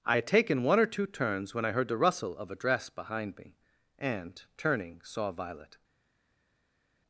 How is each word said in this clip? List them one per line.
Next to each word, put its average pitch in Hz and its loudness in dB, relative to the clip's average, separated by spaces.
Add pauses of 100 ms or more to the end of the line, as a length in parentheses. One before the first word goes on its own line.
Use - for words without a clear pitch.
I 120 4
had 120 2
taken 160 4
one 180 6
or 220 6
two 202 -2
turns 101 -2
when 117 0
I 107 0
heard 117 0
the 113 0
rustle 113 2
of 92 -10
a 98 -8
dress - 0
behind 104 -8
me, - -20 (420)
and, 101 -6 (160)
turning, 90 -2
saw 104 -4
Violet. 85 -10 (1300)